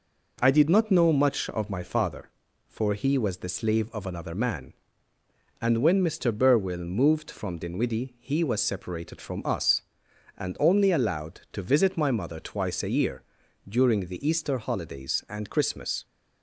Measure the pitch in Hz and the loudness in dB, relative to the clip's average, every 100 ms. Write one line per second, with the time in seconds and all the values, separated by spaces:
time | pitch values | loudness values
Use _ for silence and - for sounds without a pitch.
0 | _ _ _ - 127 143 147 196 220 185 | _ _ _ 2 4 6 6 4 4 4
1 | 170 147 143 - - - 98 - 87 120 | 4 4 2 0 -6 -4 -4 -6 -2 0
2 | 92 80 - _ _ _ _ - 107 101 | 0 -4 -16 _ _ _ _ -2 -2 0
3 | 135 139 104 90 90 - 110 110 110 107 | 0 2 0 -2 -8 -2 0 2 0 -6
4 | 95 87 85 87 123 80 65 - _ _ | -6 -6 -6 -2 -2 -4 -10 -20 _ _
5 | _ _ _ _ _ _ 120 113 143 196 | _ _ _ _ _ _ 0 4 4 4
6 | 180 - 123 107 131 120 95 87 87 95 | 0 0 -2 2 4 4 2 -4 -2 2
7 | 143 156 - - 101 85 85 90 120 110 | 4 2 -4 -8 -6 -4 -4 -2 -2 -2
8 | 135 _ - 151 151 107 - 98 - 85 | -4 _ -4 -2 0 -2 -2 -6 -6 -6
9 | 85 - - 95 143 107 - - _ _ | -6 -12 -8 -6 -2 -2 0 -2 _ _
10 | _ _ - _ 92 - 156 202 196 165 | _ _ -20 _ -6 2 4 4 4 2
11 | 107 80 80 - _ - 92 151 185 170 | 0 -2 -6 -12 _ -8 0 2 2 2
12 | 143 113 85 80 - 107 92 - 98 131 | 0 0 -2 -8 -8 -4 -2 -2 -2 0
13 | 101 65 _ _ _ _ - 110 127 107 | -2 -4 _ _ _ _ -4 2 2 2
14 | 87 90 143 160 - 131 120 107 82 69 | -2 -4 -2 -2 -2 -4 -2 -4 -4 -8
15 | 67 - - 104 104 - - - - - | -4 -6 -4 -8 -2 0 -2 -4 -8 -8
16 | - _ _ _ | -10 _ _ _